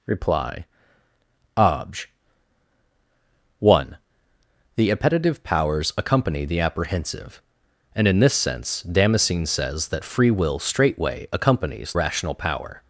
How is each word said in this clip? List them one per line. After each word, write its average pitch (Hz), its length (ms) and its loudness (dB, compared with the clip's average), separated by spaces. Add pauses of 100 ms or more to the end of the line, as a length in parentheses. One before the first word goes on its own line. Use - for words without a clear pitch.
Reply 78 580 -2 (880)
Obj. - 540 2 (1500)
One: 73 380 4 (760)
The 110 160 2
appetitive 160 520 0
powers 78 520 -2
accompany 82 500 0
the 85 140 -2
apprehensive, - 800 -4 (560)
and 107 120 4
in 95 120 6
this 139 140 6
sense - 480 -6
Damascene 92 640 2
says 76 440 -4
that - 140 -6
free 123 280 2
will 82 260 0
straightway 80 760 -2
accompanies 76 640 -2
rational 78 400 -2
power. 69 440 -6 (100)